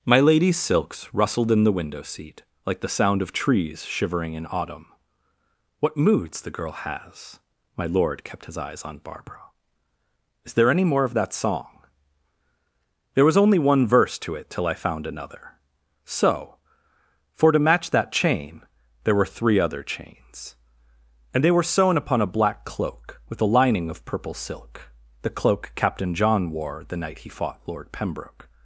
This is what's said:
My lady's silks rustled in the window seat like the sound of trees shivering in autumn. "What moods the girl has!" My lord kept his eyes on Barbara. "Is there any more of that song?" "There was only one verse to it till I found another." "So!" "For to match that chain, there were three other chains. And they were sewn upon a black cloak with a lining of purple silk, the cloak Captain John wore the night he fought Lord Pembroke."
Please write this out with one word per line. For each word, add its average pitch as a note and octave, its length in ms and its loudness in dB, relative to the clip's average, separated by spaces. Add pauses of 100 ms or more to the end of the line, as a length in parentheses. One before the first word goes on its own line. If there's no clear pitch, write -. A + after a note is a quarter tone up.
My B2 140 8
lady's D#3+ 380 4
silks - 560 -2
rustled A2 380 0
in G#2+ 120 6
the G#2+ 80 6
window D2+ 300 -4
seat - 400 -16 (240)
like F#2+ 160 -4
the F#2+ 80 -6
sound G2+ 320 2
of F#2 100 -4
trees E2+ 540 -2
shivering E2 480 -4
in D#2+ 140 -8
autumn. E2+ 400 -6 (920)
"What D3+ 160 0
moods D3 460 2
the - 80 -10
girl D#2+ 220 -8
has!" - 680 -12 (380)
My F2+ 80 -4
lord E2 380 0
kept - 220 -16
his D#2+ 120 -12
eyes D2+ 240 -10
on D2+ 160 -12
Barbara. - 440 -16 (1000)
"Is - 120 -18
there A#2 160 4
any F3 120 2
more C#3+ 200 2
of A#2 100 -4
that G#2+ 200 -2
song?" - 520 -6 (1300)
"There C#3 120 6
was D#3 120 4
only G3+ 220 6
one C#3 260 4
verse A2+ 340 4
to - 140 -6
it D2+ 160 -10
till - 160 -4
I E2 80 0
found D#2+ 320 -4
another." D2+ 540 -12 (440)
"So!" E2 540 -2 (800)
"For D#3+ 160 6
to D3 80 2
match D#3+ 320 2
that A#2 200 0
chain, E2 520 -2 (400)
there G#2+ 120 2
were G2+ 120 2
three A2+ 320 2
other D2 240 0
chains. - 720 -14 (760)
And C3 120 0
they E3+ 80 4
were E3+ 200 2
sewn F#3 240 2
upon B2+ 260 0
a F#2+ 140 -2
black G#2+ 300 0
cloak - 640 -8
with A2+ 100 -10
a G#2+ 140 2
lining A#2 380 2
of - 140 -12
purple - 280 -8
silk, - 580 -14 (300)
the A2+ 80 -4
cloak - 460 -2
Captain F#2 400 -2
John G2 340 2
wore D#2 360 -8
the F2+ 120 -8
night D#2+ 220 -8
he - 100 -16
fought - 380 -8
Lord E2 240 -12
Pembroke." - 560 -10 (180)